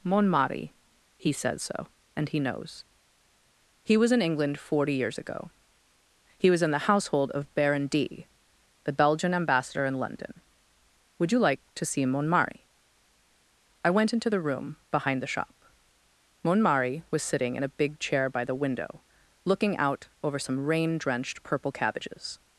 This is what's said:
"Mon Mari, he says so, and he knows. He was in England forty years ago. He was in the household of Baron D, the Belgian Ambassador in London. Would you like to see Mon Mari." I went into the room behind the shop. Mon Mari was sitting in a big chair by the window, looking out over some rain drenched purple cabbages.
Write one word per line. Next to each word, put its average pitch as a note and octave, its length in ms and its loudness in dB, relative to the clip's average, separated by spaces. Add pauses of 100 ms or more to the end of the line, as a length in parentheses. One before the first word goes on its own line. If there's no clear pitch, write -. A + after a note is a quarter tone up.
"Mon G3+ 240 4
Mari, D3+ 460 0 (420)
he - 160 0
says - 300 -4
so, - 260 -8 (280)
and D3+ 140 -4
he D#3 100 -2
knows. - 460 -6 (960)
He G#3+ 140 4
was A3+ 140 4
in B3 100 4
England D3+ 360 0
forty D3 380 0
years B2 240 -2
ago. - 320 -10 (880)
He F#3 100 6
was F3 140 4
in D#3 80 2
the D3 160 0
household D#3 440 2
of C#3+ 220 -6
Baron C#3+ 320 2
D, - 400 -2 (600)
the D3 80 -2
Belgian D#3 400 2
Ambassador D3 520 0
in C3+ 140 -2
London. - 420 -8 (760)
Would E3+ 120 0
you A#3+ 60 2
like D#3+ 240 2 (140)
to - 100 -4
see - 200 -2
Mon C#3 220 0
Mari." E3 400 0 (1160)
I E3+ 60 4
went G#3+ 220 2
into A3+ 180 -2
the G3+ 100 0
room C#3+ 380 -6 (120)
behind C3+ 320 0
the - 120 -8
shop. - 320 -8 (760)
Mon F#3 180 4
Mari C#3 480 2
was D#3 120 -2
sitting B2+ 340 -2
in C3 80 -4
a C3+ 120 -6
big D3+ 240 -2
chair C3+ 300 0
by B2 160 -4
the C3 100 -4
window, C3 460 -4 (420)
looking F#3+ 320 0
out C#3 320 -2 (160)
over C#3+ 160 -2
some C3+ 260 -4
rain D#3+ 320 0
drenched B2+ 460 -4
purple C#3 280 -2
cabbages. - 680 -6 (200)